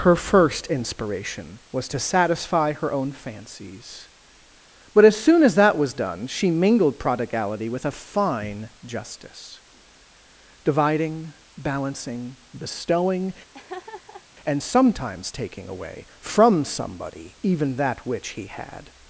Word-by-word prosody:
Her 175 -1 +7
first 175 -2 +3
inspiration 110 - -6
was 130 -1 -5
to 140 - -5
satisfy 170 0 +1
her 155 0 -5
own 140 0 -3
fancies, 105 -8 -15 0.9
but 210 0 +10
as 215 -1 +9
soon 320 +9 +6
as 260 - +6
that 205 -1 +6
was 145 -4 -1
done 130 - -6
she 130 +9 -1
mingled 175 - +3
prodigality 110 -3 -3
with 130 +5 -7
a 145 - -1
fine 110 - -4
justice, - - -13 1.0
dividing, 155 +1 -1 0.2
balancing, 135 -4 -7 0.2
bestowing, 185 +2 -2 1.1
and 145 -1 -1
sometimes 250 - +1
taking - - -11
away - - -13
from 210 -9 +4
somebody - - -9
even 155 - -1
that 135 -4 -2
which - - -6
he - - -11
had. - - -15
150 Hz, 115 wpm, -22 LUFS, 125-185 Hz, 1.1 s, but